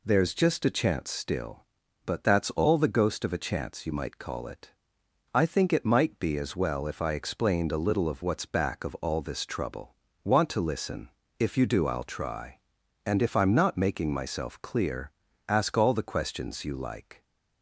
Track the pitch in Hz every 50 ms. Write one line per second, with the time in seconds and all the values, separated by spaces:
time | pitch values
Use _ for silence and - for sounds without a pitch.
0 | _ 104 104 98 90 87 - - 165 170 160 - - 139 - - - 101 80 65
1 | - - - - - - 82 64 58 57 53 - _ _ _ _ _ _ _ _
2 | _ - 87 - _ 110 101 104 - - - 80 80 151 165 151 151 117 - 117
3 | 104 107 - - - 95 90 85 - - - 78 64 - - - - 82 73 71
4 | 67 57 - _ - - 65 60 60 60 71 _ - - _ _ _ _ _ _
5 | _ _ _ _ _ _ - 123 156 165 - 196 190 175 170 - - 107 120 123
6 | 156 - - _ - 82 73 71 71 71 - 90 92 82 71 69 71 76 76 -
7 | 85 80 78 73 - - - - 117 104 90 85 85 78 78 78 80 101 107 104
8 | 87 78 73 - 85 87 82 - - _ - 85 78 67 - _ - 82 - -
9 | - 82 78 80 71 76 67 - - - - - 73 58 - 53 52 - _ _
10 | _ _ _ _ _ 95 120 151 170 156 - 113 85 80 71 - - - - 52
11 | 53 - _ _ _ _ _ _ 117 104 - 120 127 107 117 95 78 67 60 62
12 | 62 - - - 73 62 57 55 58 - - _ _ _ _ _ _ _ _ _
13 | _ 107 101 98 - - - 110 98 95 104 143 180 185 - 92 95 98 - -
14 | 85 78 71 67 65 60 - - 65 60 - - - - - 123 95 73 64 64
15 | 65 - _ _ _ _ _ _ _ - 104 107 101 - - 113 107 123 123 107
16 | 98 - - 82 67 - - - 62 57 - - - 76 69 67 65 58 55 53
17 | _ _ - _ _ _ _ _ _ _ _ _